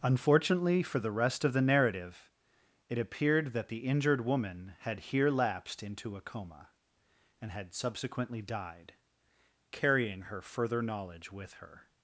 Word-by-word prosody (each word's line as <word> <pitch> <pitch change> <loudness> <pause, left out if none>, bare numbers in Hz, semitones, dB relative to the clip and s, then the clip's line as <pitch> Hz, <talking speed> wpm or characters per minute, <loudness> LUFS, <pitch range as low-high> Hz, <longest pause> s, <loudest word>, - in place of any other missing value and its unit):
Unfortunately 160 +8 +4
for 155 -5 -2
the 110 -2 -3
rest 120 +7 +1
of 145 - +3
the 130 - +3
narrative 115 -10 +2 0.6
it 120 - -3
appeared 150 +4 +1
that 115 -2 -4
the 115 +3 -8
injured 145 -2 +3
woman 100 -8 -2
had 110 -3 -5
here 135 +7 +2
lapsed 130 -3 -1
into 105 0 -9
a - - -12
coma, 90 - -13 0.7
and 110 - -10
had 95 -4 -10
subsequently 125 0 -5
died, 90 -6 -9 0.8
carrying 120 -9 +2
her 95 0 -10
further 120 +3 -2
knowledge 95 -6 -7
with 100 -2 -13
her. - - -20
115 Hz, 145 wpm, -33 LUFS, 100-135 Hz, 0.8 s, Unfortunately